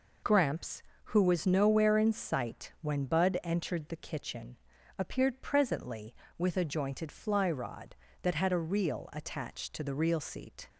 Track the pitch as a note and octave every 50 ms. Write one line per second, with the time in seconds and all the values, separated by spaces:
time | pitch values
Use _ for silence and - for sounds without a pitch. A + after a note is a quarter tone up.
0 | _ _ _ _ - - G#3 G3 D#3+ C#3 D3 E3 - - - - - - - -
1 | - - - G#3+ F#3+ F3+ F3 D#3+ - F#3 F3+ F#3+ G#3 G#3+ G#3+ G#3+ G#3+ G#3+ G#3+ G#3+
2 | G#3+ A3+ G#3+ - - - D#3+ C#3 B2 A#2 A2+ _ - - - - - D3 D3 C#3+
3 | C#3 B2+ E3 E3 F3 F#3+ F#3 - - E3 E3 E3+ - - F3+ E3 D3 _ E3 -
4 | - - - D3 - - - A#2 A#2 A#2+ B2 _ _ - _ _ _ - - -
5 | F3+ _ - B3+ C4 C4+ B3+ _ - - - C#4+ C#4+ A#3 E3 - - B2 A#2+ A2
6 | - A2 - - - - _ - E3+ F3+ - F#3+ F3 D3 - D#3+ C#3+ C#3 C3+ -
7 | E3 D3 - - - G#3+ G#3 G3+ G3 F3+ D#3 B2+ A#2 G#2 - - - - - -
8 | - - - - - F3+ E3+ D3+ F#3+ F#3+ F#3 F3 E3 D#3+ F#3+ G#3 G3 D3+ A#2+ -
9 | - - - D3+ - - - D3+ B2 - - - - - - - C#3+ C#3 C3+ C#3
10 | D#3+ E3 E3 D#3 - - - - A#2 A2 - - - - _